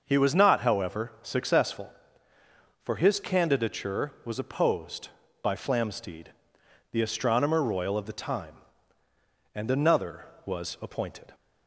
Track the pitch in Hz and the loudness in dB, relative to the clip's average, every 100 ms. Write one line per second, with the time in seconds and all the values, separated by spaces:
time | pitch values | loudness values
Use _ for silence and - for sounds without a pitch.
0 | _ 139 139 160 202 131 120 101 92 104 | _ 4 4 6 6 6 4 2 0 -4
1 | 113 - - 127 - 160 123 - 98 - | -8 -10 -4 -4 2 2 2 -6 -14 -16
2 | _ _ _ _ _ _ _ _ - 101 | _ _ _ _ _ _ _ _ -6 2
3 | 175 202 - 185 165 135 113 - 101 98 | 4 2 0 0 2 2 0 -4 -4 -4
4 | 143 - 120 113 127 - 120 90 82 - | -4 -8 -6 -6 -6 0 0 0 -6 -14
5 | - _ _ _ 107 98 - 123 110 - | -16 _ _ _ -2 -2 -2 0 0 -6
6 | - 82 82 _ _ _ _ _ _ 113 | -12 -14 -16 _ _ _ _ _ _ -2
7 | 110 - 120 117 147 160 131 95 90 104 | 0 0 2 2 2 0 0 0 0 -2
8 | 101 - - 120 80 - _ _ _ _ | -4 -10 -6 -6 -6 -16 _ _ _ _
9 | _ _ _ _ _ 107 110 131 151 156 | _ _ _ _ _ -8 -2 2 4 2
10 | 90 78 - - - 90 90 - 107 - | 0 -10 -18 -14 -6 -4 -6 -10 -10 -6
11 | 95 - - - _ _ | -6 -8 -20 -20 _ _